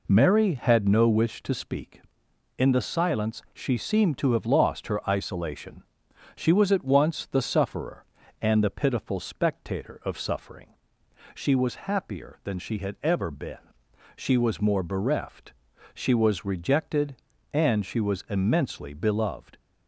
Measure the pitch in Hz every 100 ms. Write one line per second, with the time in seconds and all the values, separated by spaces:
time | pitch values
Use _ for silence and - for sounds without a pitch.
0 | - 107 151 214 214 139 - 117 101 107
1 | 117 107 113 - - 131 - 76 - -
2 | - _ _ _ _ - 135 127 - -
3 | 180 120 107 - - - - 123 - 214
4 | 202 139 139 117 113 147 101 - - 104
5 | - 101 - 90 82 73 - 82 _ _
6 | _ _ - - - 185 190 196 131 139
7 | 156 - - 135 - 160 131 87 62 -
8 | _ _ - _ 107 107 104 - 139 120
9 | - 95 - - 165 - - 87 - -
10 | 98 90 - 82 - - - _ _ _
11 | _ _ - - - 131 127 - - 202
12 | - 82 62 - - 92 - 107 95 -
13 | 151 170 90 71 82 - _ _ _ _
14 | - - - 127 120 104 104 98 85 95
15 | 110 143 - - - _ _ _ - -
16 | - 120 110 98 98 92 85 143 - 147
17 | 147 131 _ _ _ 143 156 107 101 120
18 | 101 98 - 101 95 165 143 - 73 73
19 | 107 104 107 60 - - _ _